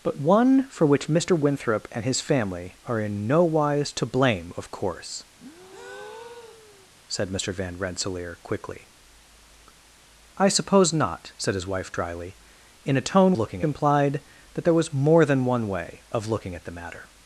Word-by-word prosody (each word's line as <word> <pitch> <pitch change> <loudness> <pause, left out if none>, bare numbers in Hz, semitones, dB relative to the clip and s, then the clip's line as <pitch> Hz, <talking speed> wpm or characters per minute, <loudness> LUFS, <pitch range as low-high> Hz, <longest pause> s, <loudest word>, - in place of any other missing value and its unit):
"But 170 - -3
one 240 - +5
for 165 -11 +2
which 145 +1 +2
Mister 170 +4 +2
Winthrop 140 -8 -1
and 120 - -7
his 130 -1 0
family 95 - -3
are 120 -3 -2
in 105 0 -5
no 160 +7 +5
wise 145 -4 +1
to - - -3
blame, 115 -9 0
of - - -12
course," - - -8 1.8
said 105 -4 -3
Mister 95 +1 -4
Van 90 -2 -8
Rensselaer 90 -2 -6
quickly. - - -10 1.5
"I 195 +1 +5
suppose 195 -3 +4
not," 150 -4 -3
said - - -2
his 95 -1 -6
wife 95 -2 -6
dryly, 85 +2 -7 0.5
in 140 - +1
a 130 - -2
tone 190 -1 +6
looking - - -5
implied 145 -1 +1 0.3
that - - -7
there 170 -2 +4
was 160 -2 -1
more 155 +4 +6
than 140 -3 +2
one 125 -3 -1
way 90 -3 -8
of 115 -3 -4
looking 100 -4 -5
at 85 0 -14
the 85 - -12
matter. 85 -1 -14
130 Hz, 160 wpm, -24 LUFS, 95-160 Hz, 1.8 s, tone